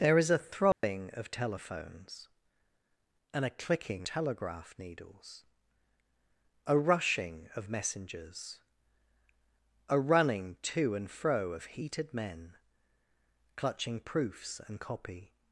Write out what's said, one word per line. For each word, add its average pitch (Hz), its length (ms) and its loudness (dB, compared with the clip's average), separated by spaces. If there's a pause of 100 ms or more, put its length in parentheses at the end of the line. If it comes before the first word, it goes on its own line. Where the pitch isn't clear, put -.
There 156 160 8
is 165 140 6
a 165 80 8
throbbing 101 720 2
of 113 160 -8
telephones 92 960 -6 (1080)
and 139 100 2
a 123 60 -2
clicking 98 560 -2
telegraph 101 720 -6
needles, 87 680 -14 (1200)
a 147 100 8
rushing 95 800 2
of 104 120 -6
messengers, 92 920 -8 (1300)
a 139 100 4
running 135 640 4
to 135 320 0
and 101 160 -4
fro 107 420 0
of 82 120 -8
heated 151 500 -8
men, 87 400 -6 (1000)
clutching 120 420 -2
proofs - 680 -4
and 104 100 -8
copy. 95 540 -10 (180)